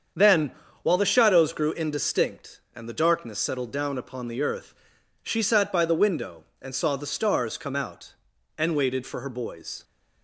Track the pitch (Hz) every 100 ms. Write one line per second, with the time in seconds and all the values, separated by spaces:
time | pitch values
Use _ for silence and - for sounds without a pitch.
0 | _ - 208 175 147 - - _ 156 180
1 | 196 254 226 180 156 - 151 175 160 143
2 | - - 135 98 - - _ 117 113 113
3 | 165 165 123 101 - 127 120 139 147 135
4 | - 131 120 120 143 104 - _ _ _
5 | _ _ - 226 208 220 196 185 165 165
6 | 208 156 98 82 _ _ 135 127 156 135
7 | 143 - 214 156 117 - 143 139 117 -
8 | - _ _ _ _ - 165 151 131 131
9 | 123 127 131 120 113 85 82 - _ _
10 | _ _